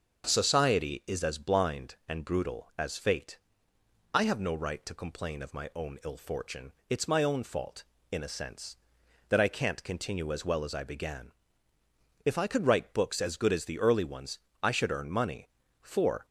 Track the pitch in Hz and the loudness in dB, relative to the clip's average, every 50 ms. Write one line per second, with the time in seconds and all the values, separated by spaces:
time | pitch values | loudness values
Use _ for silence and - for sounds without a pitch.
0 | _ _ _ _ - - - 110 98 - - 139 143 139 110 87 78 73 71 - | _ _ _ _ -2 2 2 4 4 4 4 6 6 6 4 4 2 0 -6 -6
1 | _ - 98 85 82 78 78 76 73 95 95 95 95 80 73 69 64 64 - _ | _ -4 -2 0 0 -2 -2 -2 0 2 4 4 4 2 -2 -6 -10 -12 -16 _
2 | _ - 80 80 76 - 90 90 87 73 62 58 - - _ - 76 71 - - | _ -8 -6 -6 -4 0 0 0 0 0 -4 -8 -12 -12 _ -6 -4 -4 -6 -2
3 | - 107 92 67 - - - _ _ _ _ _ _ _ _ _ _ _ _ _ | 2 2 2 2 0 -14 -20 _ _ _ _ _ _ _ _ _ _ _ _ _
4 | _ _ - - 214 220 190 110 95 87 80 78 78 76 76 - _ - 85 - | _ _ 2 2 4 4 2 2 0 0 0 0 -2 -4 -4 -4 _ -12 -10 -8
5 | 87 85 - - 92 80 76 71 67 67 - 73 71 67 _ 82 80 73 67 - | -8 -10 -6 -4 -4 -4 -4 -4 -8 -8 -8 -10 -10 -8 _ -6 -6 -6 -8 -8
6 | - 78 71 - - - 80 64 - - - 69 65 69 _ _ _ _ 123 - | -8 -8 -8 -8 -6 -6 -4 -4 -4 -6 -10 -10 -12 -14 _ _ _ _ -2 -2
7 | - - 156 160 147 147 143 131 113 - - 76 64 - _ - - _ _ _ | 0 0 2 2 4 2 0 -2 -4 -4 -4 -6 -6 -6 _ -18 -20 _ _ _
8 | _ _ - 82 73 69 - - 73 64 - - - - - _ _ _ _ _ | _ _ -6 -6 -4 -6 -8 -8 -8 -8 -8 -12 -14 -14 -16 _ _ _ _ _
9 | _ _ _ _ _ _ 104 101 104 101 - - 139 104 82 - _ - 92 85 | _ _ _ _ _ _ 4 4 4 4 2 0 -2 -2 -2 -2 _ -6 -6 -4
10 | - - 101 90 80 76 73 76 - 87 85 78 76 - - 71 69 67 73 - | -4 -4 -4 -2 -2 -2 -4 -2 0 0 0 0 0 -4 -6 -6 -6 -8 -8 -6
11 | 78 78 73 65 62 - _ _ _ _ _ _ _ _ _ _ _ _ _ _ | -6 -6 -6 -8 -12 -18 _ _ _ _ _ _ _ _ _ _ _ _ _ _
12 | _ _ _ _ _ 147 - 170 185 208 - 262 175 131 113 95 - - _ 113 | _ _ _ _ _ 0 0 2 -2 2 0 4 6 6 6 6 2 0 _ 0
13 | 95 - - - - 90 85 - - 107 92 82 - - 82 - 107 117 117 107 | 0 0 0 -2 -2 -2 -2 2 4 4 4 4 0 -4 -4 2 4 4 4 4
14 | 90 69 67 65 67 67 - - _ _ _ _ - 110 135 - - 98 - 71 | 2 -2 -6 -10 -10 -12 -12 -14 _ _ _ _ 0 0 2 2 0 0 0 -4
15 | 71 73 87 110 120 95 69 55 - _ _ _ _ _ _ _ _ - - 202 | -4 -2 0 0 0 0 -4 -10 -14 _ _ _ _ _ _ _ _ -2 0 4
16 | 175 - - - - _ | 4 4 2 0 -6 _